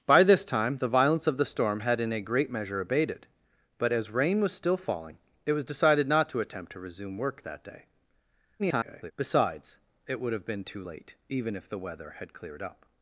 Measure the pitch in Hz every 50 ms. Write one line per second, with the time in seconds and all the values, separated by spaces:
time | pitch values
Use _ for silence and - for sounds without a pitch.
0 | _ - 139 160 190 185 202 - - - 131 110 110 120 139 131 135 117 120 127
1 | 131 147 160 160 - 160 131 127 139 - - - 120 107 104 107 107 120 120 113
2 | 117 113 113 110 98 104 113 127 147 - 123 110 107 95 98 98 92 - 127 147
3 | 160 123 92 - - _ _ _ _ _ _ _ _ _ _ _ 120 120 120 117
4 | 107 107 104 123 139 170 196 214 208 190 - - - 175 185 180 - - 98 82
5 | 80 80 82 - _ _ _ _ _ 151 151 151 135 127 143 - - 156 151 147
6 | 143 135 151 156 151 - - 120 104 - - 98 87 - - 92 90 90 85 90
7 | 101 98 95 101 127 139 127 - _ 80 76 76 _ 98 - - - _ _ _
8 | _ _ _ _ _ _ _ _ _ _ _ _ 208 185 151 120 - - - -
9 | - 82 _ - 135 - - 147 113 90 80 76 - - - _ _ _ _ _
10 | _ - 131 113 123 120 113 104 90 - 107 98 95 - - 101 92 90 80 -
11 | - - - _ _ _ 135 131 113 113 104 92 - _ 107 95 92 90 82 80
12 | 80 76 - - 92 - - - - 80 73 - 98 90 - _ _ _ _ _